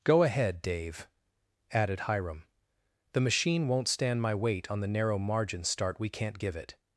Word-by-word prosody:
Go 160 Hz, +3 st, +8 dB
ahead, 120 Hz, -, +1 dB
Dave," 85 Hz, -3 st, -5 dB, 0.6 s
added 105 Hz, -4 st, +1 dB
Hiram. 90 Hz, -7 st, -3 dB, 0.7 s
"The 130 Hz, -, +2 dB
machine 155 Hz, -, +3 dB
won't 130 Hz, -1 st, +1 dB
stand 120 Hz, +1 st, +2 dB
my 110 Hz, -1 st, +1 dB
weight 105 Hz, -3 st, -1 dB
on 105 Hz, 0 st, -3 dB
the 100 Hz, -, -3 dB
narrow 105 Hz, 0 st, +1 dB
margin 100 Hz, -3 st, -2 dB
start 95 Hz, +3 st, -1 dB
we 110 Hz, -, -2 dB
can't 105 Hz, -1 st, -6 dB
give 100 Hz, -2 st, -4 dB
it." 80 Hz, -, -11 dB
105 Hz, 170 wpm, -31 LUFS, 95-115 Hz, 0.7 s, Go